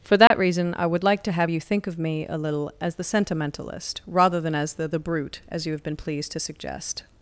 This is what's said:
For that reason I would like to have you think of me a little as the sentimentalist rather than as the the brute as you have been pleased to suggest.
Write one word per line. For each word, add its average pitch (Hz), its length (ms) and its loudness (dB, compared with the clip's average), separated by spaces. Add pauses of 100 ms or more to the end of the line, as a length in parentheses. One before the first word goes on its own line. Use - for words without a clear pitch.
For 202 140 4
that 220 220 10
reason 175 380 2
I 175 100 2
would 170 160 0
like 202 200 2
to 208 80 -2
have 170 200 2
you 165 120 -2
think 202 260 -2
of 170 120 -6
me 160 300 -2
a 160 100 -4
little 151 320 -2 (100)
as 170 140 -2
the 185 100 -8
sentimentalist - 1000 -4
rather 180 340 4
than 160 140 -2
as 151 200 -2
the 160 140 -4
the 160 100 -2
brute 156 500 -4
as 160 180 -6
you 160 60 -2
have 151 100 -6
been 151 140 -6
pleased 147 360 -6
to 160 80 -6
suggest. - 640 -10 (200)